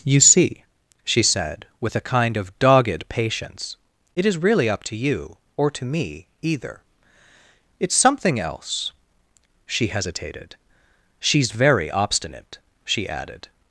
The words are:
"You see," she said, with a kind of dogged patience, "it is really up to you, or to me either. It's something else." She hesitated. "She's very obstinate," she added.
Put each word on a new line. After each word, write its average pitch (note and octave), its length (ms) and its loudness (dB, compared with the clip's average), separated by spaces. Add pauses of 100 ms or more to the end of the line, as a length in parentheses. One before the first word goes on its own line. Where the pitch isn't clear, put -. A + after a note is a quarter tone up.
"You C#3 160 4
see," - 440 6 (400)
she - 180 0
said, E2 440 -4 (140)
with A2 160 -4
a A2+ 60 0
kind A#2 360 0
of F#2+ 220 -8
dogged C3 480 4
patience, - 680 -6 (400)
"it F3+ 100 -2
is G3+ 120 0
really E3 320 2
up G2+ 160 -4
to - 100 -10
you, A2 420 -4 (200)
or D3 140 2
to - 140 -10
me A2+ 420 -6 (140)
either. C3+ 400 -6 (1000)
It's F#3+ 160 -2
something G3+ 440 2
else." - 520 -8 (760)
She - 220 -2
hesitated. F2 680 -8 (640)
"She's C#3 320 0
very A2 400 2
obstinate," - 680 -4 (260)
she - 240 -4
added. - 420 -12 (200)